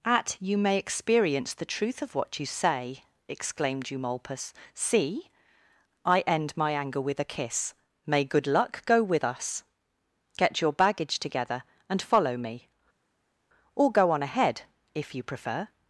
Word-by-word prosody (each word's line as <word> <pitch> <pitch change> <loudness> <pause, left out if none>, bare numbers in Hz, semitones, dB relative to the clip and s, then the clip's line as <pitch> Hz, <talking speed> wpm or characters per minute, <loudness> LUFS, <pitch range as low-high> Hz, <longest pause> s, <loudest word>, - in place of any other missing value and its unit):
"At 240 0 +3
you 200 +1 -1
may 200 -1 +3
experience 190 - +2
the 165 - -9
truth 230 +7 -2
of 295 - -7
what - - -3
you 145 - -4
say," 130 0 -1 0.2
exclaimed 135 -1 -3
Eumolpus, 130 0 -6 0.2
"see! - - 0 0.7
I 180 +1 +5
end 155 -4 0
my 155 -1 +2
anger 140 -1 -2
with 140 +1 -3
a 145 - 0
kiss. 120 -4 -3 0.3
May 145 -1 +4
good 145 +1 +1
luck 230 - +2
go 230 -1 +7
with 170 -8 +1
us! 120 - -3 0.7
Get - - +3
your 155 -2 +2
baggage 185 -2 +3
together 125 -3 -4 0.2
and 195 0 -1
follow 210 - +4
me, 120 0 -8 1.1
or 280 -1 +5
go 195 -5 +6
on 150 -2 +2
ahead, 235 - +1 0.3
if 150 -3 -7
you 125 - -6
prefer." - - -6
150 Hz, 150 wpm, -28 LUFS, 135-195 Hz, 1.1 s, go